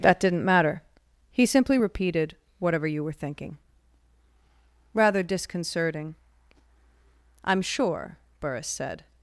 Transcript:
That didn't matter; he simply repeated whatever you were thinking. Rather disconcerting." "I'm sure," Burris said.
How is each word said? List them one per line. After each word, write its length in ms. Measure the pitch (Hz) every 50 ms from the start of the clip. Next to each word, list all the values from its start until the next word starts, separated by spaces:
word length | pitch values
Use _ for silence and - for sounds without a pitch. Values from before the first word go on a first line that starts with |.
That 180 | - 170 180 -
didn't 240 | - 190 175 170 -
matter; 380 | 190 185 180 165 151 - 156 _ _ _ _ _ _ _ _ _ _
he 140 | _ - 247
simply 320 | 233 - 269 254 - 269
repeated 640 | 262 220 185 - - 190 180 165 165 160 156 - _ _ _ _ _
whatever 280 | 185 175 165 160 151
you 160 | 156 151 151 147
were 80 | 156
thinking. 460 | 147 - - 143 147 - 135 - 151 - _ _ _ _ _ _ _ _ _ _ _ _ _ _ _ _ _ _ _ _ _ _ _ _ _ _ _
Rather 300 | 220 220 214 196 196 185
disconcerting." 920 | 170 190 180 - - - 175 170 - - 170 165 165 156 156 151 156 165 _ _ _ _ _ _ _ _ _ _ _ _ _ _ _ _ _ _ _ _ _ _ _ _ _ -
"I'm 180 | - 190 190
sure," 560 | 180 - - - 262 185 156 85 - - - - _ _ _ _
Burris 280 | - 143 127 117 -
said. 360 | - - - 139 135 - - - _ _ _